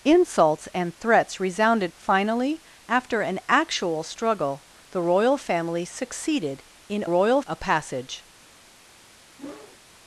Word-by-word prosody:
Insults 280 - +4
and 175 -2 -4
threats 225 -2 +3
resounded. 190 0 +2
Finally, 230 +10 0 0.3
after 245 -2 +1
an 190 0 -3
actual 200 - +2
struggle, 160 -9 -3 0.3
the 185 - -3
royal 195 +11 +3
family 170 -8 -3
succeeded 250 - -5 0.2
in 205 0 -4
royal 195 +11 +3
a 160 - -5
passage. 135 -6 -3
195 Hz, 100 wpm, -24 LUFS, 170-240 Hz, 0.3 s, Insults